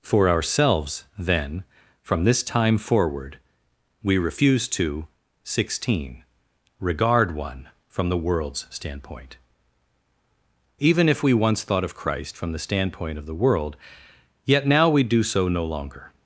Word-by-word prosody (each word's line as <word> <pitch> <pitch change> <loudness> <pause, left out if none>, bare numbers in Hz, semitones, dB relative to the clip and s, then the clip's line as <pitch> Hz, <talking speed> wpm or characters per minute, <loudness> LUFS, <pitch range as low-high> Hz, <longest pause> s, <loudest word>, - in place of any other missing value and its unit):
For 100 -4 +3
ourselves, 80 - +1
then, 85 -2 -2 0.4
from 85 - -1
this 120 +1 +4
time 110 -3 +2
forward, 80 - -1 0.7
we 95 -2 +2
refuse 125 - +2
to 80 -6 -2 0.4
sixteen 65 -3 -3 0.6
regard 110 +1 +2
one 70 -3 -10 0.2
from 90 -2 -3
the 90 - 0
world's 85 -3 -3
standpoint. 70 -3 -12 1.4
Even 165 +3 +5
if 150 - +3
we 140 -3 +4
once 110 -2 +2
thought 95 -3 -1
of 90 - -5
Christ - - -6
from 85 - -6
the 80 - -7
standpoint 85 -5 -3
of 75 - -13
the 80 - -8
world, 80 - +1 0.7
yet 140 +1 +4
now 150 +4 +6
we 145 -3 +4
do 115 -1 +2
so 105 -4 0
no 85 -1 -1
longer. 75 -3 -8
90 Hz, 135 wpm, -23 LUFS, 80-115 Hz, 1.4 s, now